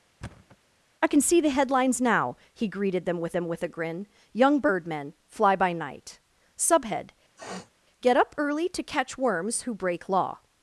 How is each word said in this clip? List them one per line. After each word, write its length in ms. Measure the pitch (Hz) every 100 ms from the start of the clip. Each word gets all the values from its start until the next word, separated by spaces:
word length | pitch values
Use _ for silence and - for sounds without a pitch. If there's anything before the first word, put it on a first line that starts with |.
| _ _ - - _ - _ _ _ _
"I 60 | 320
can 140 | 302
see 200 | - 339
the 100 | 302
headlines 500 | 262 262 262 262 240
now," 340 | 247 190 123 - _
he 140 | - 214
greeted 380 | 190 202 180
them 160 | 175 175
with 160 | 170
them 160 | 175 170
with 160 | 165
a 60 | 175
grin. 380 | 170 165 165 202 _ _
"Young 280 | 208 262 294
Birdmen 560 | 220 185 165 151 143 -
Fly 300 | _ - 202
by 180 | 190 185
Night. 460 | 170 147 76 - - _ _ _
Subhead: 580 | - - 330 226 151 - _ _ _ - 185 - _ _ _
Get 160 | 247 262
Up 160 | 392 -
Early 300 | 294 294 359
to 120 | -
Catch 380 | - 294 262 -
Worms 420 | 254 175 196 240 -
Who 60 |
Break 340 | 208 185 180 -
Law." 300 | 185 147 - _ _